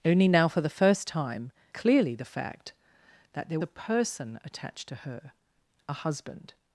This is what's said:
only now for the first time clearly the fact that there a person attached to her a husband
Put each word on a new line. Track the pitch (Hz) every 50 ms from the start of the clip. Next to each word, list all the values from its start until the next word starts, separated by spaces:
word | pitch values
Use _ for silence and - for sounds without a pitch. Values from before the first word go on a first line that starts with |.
| _
only | 165 175 185 190
now | 185 180 165 165
for | 160 - 185
the | 147 151
first | - - 190 196 202 - -
time | - - 165 143 123 117 110 117 127 _ _ _ _
clearly | - - - 226 269 285 214 135 120
the | - -
fact | - - - 131 - - _ _ - _ _ _ _ _ _ _ _ _ _ _ _ _
that | 143 - -
there | 165 156
a | 170
person | - _ - - - 226 233 240 - - - 135 113 113 - -
attached | 143 - - - - _ - - -
to | -
her | - - 139 123 - - 131 _ _ _ _ _ _ _ _ _ _ _
a | - 143
husband | - - 165 151 - _ - - - - - _ _ _ _